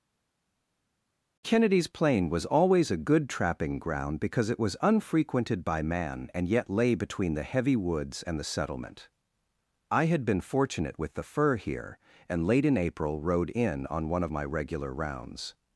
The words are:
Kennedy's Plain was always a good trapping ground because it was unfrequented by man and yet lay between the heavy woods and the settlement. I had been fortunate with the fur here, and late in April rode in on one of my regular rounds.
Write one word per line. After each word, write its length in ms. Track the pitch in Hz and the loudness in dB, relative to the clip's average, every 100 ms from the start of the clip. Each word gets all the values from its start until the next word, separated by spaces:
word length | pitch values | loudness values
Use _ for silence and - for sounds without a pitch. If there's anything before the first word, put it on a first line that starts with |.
| _ _ _ _ _ _ _ _ _ _ _ _ _ _ | _ _ _ _ _ _ _ _ _ _ _ _ _ _
Kennedy's 420 | - 226 226 190 160 | 2 4 6 4 2
Plain 420 | - 156 113 85 | 0 4 4 2
was 160 | 85 | 0
always 460 | - 143 185 180 151 | 2 2 6 4 4
a 60 | 90 | 0
good 320 | 76 156 139 | 2 2 2
trapping 500 | - 90 80 78 69 | -2 -2 0 -2 -2
ground 420 | 82 71 71 78 | -2 -4 -2 -2
because 300 | 104 - 107 | -2 0 -2
it 80 | - | 0
was 180 | 110 - | -2 0
unfrequented 840 | 185 220 - 160 151 131 113 104 | 2 2 2 -2 0 -2 0 -2
by 160 | 85 80 | -2 -2
man 460 | 78 87 80 65 64 | 0 -2 -2 -6 -8
and 140 | 90 87 | -4 0
yet 200 | 117 - | 0 0
lay 260 | 98 123 | 0 2
between 400 | 107 101 - 90 | 0 -2 -2 -2
the 80 | 76 | -2
heavy 340 | 76 131 127 123 | -2 -2 2 0
woods 460 | 87 80 71 - | 0 -2 -4 -8
and 140 | - 78 | -6 -6
the 60 | |
settlement. 640 | - - 71 67 57 - - _ _ _ _ _ _ _ _ | -4 -4 -4 -6 -10 -14 -20 _ _ _ _ _ _ _ _
I 160 | 113 160 | 2 2
had 180 | 165 | 2
been 180 | 117 95 | 2 0
fortunate 560 | - 135 135 - 73 - | 0 0 0 0 -4 -2
with 160 | 76 | -6
the 80 | - | -6
fur 340 | - - 147 120 | -6 0 2 0
here, 420 | - 64 53 - _ - - | -4 -6 -8 -14 _ -20 -4
and 180 | 87 85 | 0 2
late 200 | 127 147 | 4 4
in 100 | 117 | 2
April 440 | 87 - 76 76 | 0 -2 -2 -2
rode 280 | 78 87 85 | 0 2 2
in 360 | 113 113 69 69 | 0 -2 -2 -4
on 240 | 80 78 | -4 -2
one 120 | 90 | -2
of 100 | 85 | -2
my 140 | 73 | -4
regular 480 | 71 78 73 80 71 | -2 -4 -4 -4 -6
rounds. 600 | 65 78 65 60 - - - _ | -4 -6 -6 -10 -12 -14 -16 _